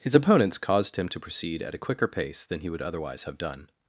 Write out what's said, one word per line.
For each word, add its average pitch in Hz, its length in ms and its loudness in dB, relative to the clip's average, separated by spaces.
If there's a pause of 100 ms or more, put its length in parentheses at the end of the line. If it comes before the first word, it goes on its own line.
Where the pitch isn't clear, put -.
His 131 140 0
opponents 143 420 6
caused 101 380 0
him 90 140 -2
to - 100 -8
proceed 82 420 -6
at 78 140 -8
a - 80 -12
quicker 131 240 -2
pace - 360 -6
than 82 200 -6
he 87 80 -6
would 82 120 -6
otherwise 80 420 -6
have 69 140 -10
done. 73 320 -8 (180)